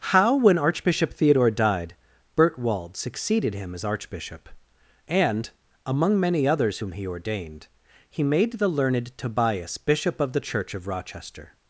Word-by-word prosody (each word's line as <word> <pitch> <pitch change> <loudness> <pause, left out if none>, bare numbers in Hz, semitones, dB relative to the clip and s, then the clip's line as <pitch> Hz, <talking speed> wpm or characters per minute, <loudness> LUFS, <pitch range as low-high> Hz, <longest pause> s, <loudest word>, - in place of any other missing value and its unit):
How, 195 +7 +5
when 215 -10 +6
Archbishop 165 +1 +1
Theodore 135 -6 +5
died, 100 -6 0 0.4
Bertwald 115 - +1
succeeded 205 - -1
him 95 -3 -8
as 90 - -8
archbishop, 105 0 -7 0.6
and, 135 - +1 0.3
among 165 +10 +2
many 175 -6 +2
others 140 - +1
whom 100 -5 -7
he 95 +2 -8
ordained, 90 -3 -7 0.4
he - - -4
made 195 +12 +1
the 205 -1 +2
learned 130 -6 -1
Tobias 110 -8 -2
bishop 155 +3 0
of 140 -3 -1
the 145 - +1
church 105 -8 -5
of 95 -2 -9
Rochester. 95 -1 -10
125 Hz, 145 wpm, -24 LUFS, 100-165 Hz, 0.6 s, when